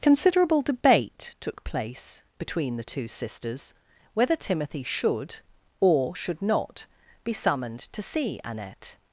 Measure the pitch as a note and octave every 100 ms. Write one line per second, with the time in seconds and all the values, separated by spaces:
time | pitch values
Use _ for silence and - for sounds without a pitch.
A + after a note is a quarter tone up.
0 | C#4+ C#4+ F#4 F4+ F4+ D4+ C4 B3+ C#4 F3+
1 | A#2 - - - - - - D3 A2 B2+
2 | - - _ _ D3+ E3+ C#3 A#2+ A2+ -
3 | A2+ - A2+ - A#2 C3 - _ _ _
4 | _ G#3+ B3 E4 - E3 D3 D3 B2+ -
5 | A#3 A#2 D3 - _ _ _ _ F#3+ D3
6 | C3 F3 - E3 G3+ F#3 - - - _
7 | _ _ - A3 F#3 C#3+ A#2+ A#2 - -
8 | G#3+ D#4 B3+ B2 - A2 G2 G#2 - -
9 | _